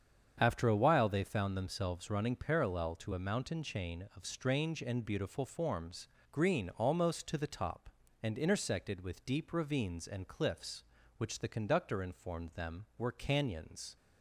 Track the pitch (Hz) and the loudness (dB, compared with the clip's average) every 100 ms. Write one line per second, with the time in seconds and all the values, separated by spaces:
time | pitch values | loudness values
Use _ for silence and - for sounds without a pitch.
0 | _ - - - 120 - 120 104 131 160 | _ -20 -20 4 4 6 4 6 8 8
1 | 107 98 95 110 98 95 92 - 95 87 | 6 4 0 0 0 0 -4 -2 -2 -2
2 | - 104 113 127 - 160 117 87 82 82 | -2 0 0 -2 0 2 2 0 -2 -4
3 | - 92 95 113 131 165 151 107 87 85 | -4 -2 0 -2 -2 -6 -4 -4 -4 -6
4 | 98 - - - 127 135 160 160 123 120 | -10 -12 -10 -2 0 2 0 -2 -2 -2
5 | 107 98 98 - 131 - 165 92 85 - | 0 -2 -2 -4 -4 -2 0 0 -4 -12
6 | - - _ - 180 160 95 - 117 170 | -16 -20 _ 2 4 4 0 2 2 4
7 | 170 - - 151 147 - 85 - - _ | 2 0 -4 -2 -2 -2 -4 -4 -14 _
8 | _ _ 113 107 160 202 - 98 - 92 | _ _ -4 0 2 2 2 -2 -2 -4
9 | 92 87 - 139 - 170 147 147 98 85 | -4 -6 -2 -2 0 -4 0 0 0 -4
10 | - 98 92 - 147 85 - - - - | -6 -8 -8 -2 -2 -2 -8 -12 -16 -20
11 | - _ 120 - 113 113 104 170 - 101 | -20 _ -4 -2 -4 -2 2 2 2 -2
12 | 92 - 92 82 85 - 82 82 107 - | -2 -6 -6 -4 -6 -6 -6 -6 -12 -4
13 | 120 - - 143 143 80 - - - - | -4 -4 0 0 0 -4 -10 -12 -14 -14
14 | _ _ | _ _